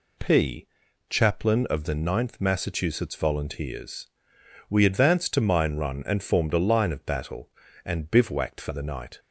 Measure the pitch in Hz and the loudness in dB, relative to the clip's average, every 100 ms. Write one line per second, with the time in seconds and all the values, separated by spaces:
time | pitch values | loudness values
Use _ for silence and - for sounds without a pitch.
0 | _ _ - 156 71 58 - _ _ _ | _ _ 2 4 4 -6 -16 _ _ _
1 | _ - 110 - 110 113 - 78 78 76 | _ 2 2 2 0 2 0 -2 -2 -2
2 | 82 98 123 - 98 92 - - 87 - | 0 0 -2 -2 0 0 -2 -4 -4 -4
3 | 82 - 78 73 71 - 69 60 60 - | -8 -2 -2 0 -4 -6 -6 -8 -12 -14
4 | - _ _ _ - - _ 104 101 98 | -16 _ _ _ -20 -20 _ 4 4 6
5 | 143 180 - - 107 87 78 73 73 67 | 4 4 0 0 2 2 2 0 -4 -4
6 | - 101 - 92 80 82 95 113 101 69 | -2 -4 2 0 2 0 2 2 2 -2
7 | - 67 - 60 - _ - - - 85 | -4 -6 -6 -12 -14 _ -20 -16 -6 -4
8 | 76 120 113 69 64 - - 71 71 67 | 4 4 4 -2 -4 -6 -8 -6 -6 -6
9 | 60 - _ | -10 -18 _